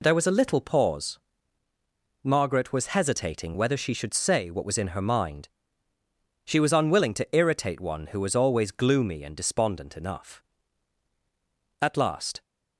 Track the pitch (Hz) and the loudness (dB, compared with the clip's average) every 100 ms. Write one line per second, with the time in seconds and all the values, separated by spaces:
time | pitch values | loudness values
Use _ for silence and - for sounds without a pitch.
0 | 156 165 175 196 254 143 - 151 104 73 | 4 4 4 2 2 0 2 2 4 0
1 | - - _ _ _ _ _ _ _ _ | -8 -12 _ _ _ _ _ _ _ _
2 | _ _ 135 143 139 131 127 135 - 196 | _ _ 0 0 2 0 0 -4 0 0
3 | 151 - 87 76 82 87 117 139 - 120 | 0 -2 -4 -6 -8 -2 0 0 -4 -4
4 | 113 - - 170 87 90 98 104 95 95 | -4 -2 0 0 0 -6 -4 -2 -2 -2
5 | 98 117 85 73 - _ _ _ _ _ | 0 0 -2 -6 -18 _ _ _ _ _
6 | _ _ _ _ - 160 151 156 156 196 | _ _ _ _ -2 2 4 4 4 4
7 | 131 104 131 151 170 151 101 82 90 78 | 2 -2 0 2 2 0 -4 -4 -6 -6
8 | 78 101 98 120 135 117 104 - 127 139 | -6 -4 0 2 2 2 0 0 2 4
9 | 110 76 73 76 - - 110 85 73 78 | 2 -4 -10 -6 -4 0 0 -2 -10 -10
10 | 87 90 - - _ _ _ _ _ _ | -8 -8 -12 -20 _ _ _ _ _ _
11 | _ _ _ _ _ _ _ _ 147 - | _ _ _ _ _ _ _ _ -2 2
12 | 113 76 - - _ _ _ | 0 -2 -10 -10 _ _ _